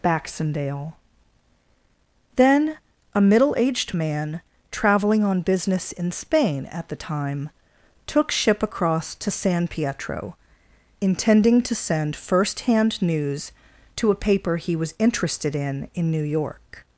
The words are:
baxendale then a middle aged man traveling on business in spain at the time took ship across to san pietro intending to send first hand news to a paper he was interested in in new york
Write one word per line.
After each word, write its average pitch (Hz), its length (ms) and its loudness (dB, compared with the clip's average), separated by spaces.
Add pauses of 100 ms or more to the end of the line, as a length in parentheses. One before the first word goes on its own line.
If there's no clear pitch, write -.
baxendale 151 960 -4 (1400)
then 285 420 4 (360)
a 202 80 2
middle 220 360 6
aged 247 380 -2
man 156 480 -4 (300)
traveling 208 520 2
on 190 180 2
business 185 520 -2
in 180 180 -4
spain 202 600 0
at 170 180 -10
the 151 60 -6
time 143 540 -6 (580)
took - 240 0
ship - 320 2
across 165 520 -2
to - 160 -6
san 175 360 0
pietro - 720 -8 (640)
intending 214 640 4
to 240 120 -4
send 156 400 -2
first - 460 0
hand 220 400 2
news 147 500 -2 (460)
to 214 140 2
a 196 40 2
paper 196 420 0
he 170 200 -4
was 160 220 -4
interested 170 560 0
in 139 400 -6
in 165 160 0
new 156 120 -2
york - 640 -6 (120)